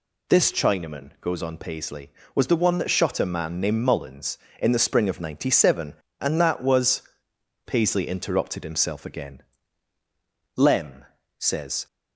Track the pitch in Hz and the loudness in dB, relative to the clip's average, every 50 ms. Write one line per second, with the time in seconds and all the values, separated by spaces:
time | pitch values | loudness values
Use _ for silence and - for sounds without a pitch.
0 | _ _ _ _ _ _ 170 180 175 - - - - 113 101 92 82 78 76 71 | _ _ _ _ _ _ 4 4 4 2 -2 2 2 2 2 2 -2 -6 -8 -10
1 | 69 71 - _ - 90 90 82 82 82 82 76 - 90 82 78 76 - 73 73 | -12 -14 -20 _ -4 -2 -2 -2 -2 -6 -6 -8 -8 -6 -6 -6 -6 -8 -10 -12
2 | 71 71 _ _ - - _ 123 131 - 170 160 175 180 175 175 175 - - - | -12 -14 _ _ -20 -4 _ 0 2 2 2 2 4 2 2 2 -2 -2 2 2
3 | 170 147 - - 104 90 87 85 82 80 87 90 92 104 107 113 120 135 117 85 | 2 0 2 -2 -2 0 0 -2 -4 -4 -4 -2 0 0 0 2 2 2 2 2
4 | 71 67 67 71 71 - - _ _ _ _ - - 113 123 117 - - - 120 | 0 -8 -14 -10 -10 -10 -10 _ _ _ _ -2 0 0 2 2 0 2 2 2
5 | 107 98 87 - 85 80 76 - - 135 127 - - 185 139 90 78 73 - _ | 2 2 0 -2 -6 -8 -8 -4 -2 0 2 4 4 4 4 2 -4 -8 -10 _
6 | _ _ _ _ - 143 156 165 170 165 - - 123 131 131 131 127 120 - - | _ _ _ _ -2 -2 2 2 2 2 0 0 2 4 4 4 4 0 -2 -4
7 | _ _ _ _ _ _ _ _ _ _ _ _ _ - - 120 110 - - 101 | _ _ _ _ _ _ _ _ _ _ _ _ _ -2 0 2 2 2 0 -2
8 | 85 67 92 92 - - 92 92 - - - 92 - 78 80 - - 78 76 - | -2 -2 -4 -4 -4 0 0 0 0 0 -8 -8 -8 -6 -4 -2 -2 -2 -4 -8
9 | - 76 - - 71 69 69 69 _ _ _ _ _ _ _ _ _ _ _ _ | -10 -10 -10 -8 -10 -10 -14 -18 _ _ _ _ _ _ _ _ _ _ _ _
10 | _ _ _ _ _ _ _ _ _ _ _ - 135 147 131 95 80 73 65 65 | _ _ _ _ _ _ _ _ _ _ _ 2 4 4 4 2 0 -6 -14 -20
11 | - _ _ _ _ _ _ _ - - 95 80 73 - - - - _ _ _ | -20 _ _ _ _ _ _ _ -4 -2 -2 -2 -6 -6 -8 -8 -10 _ _ _
12 | _ _ _ | _ _ _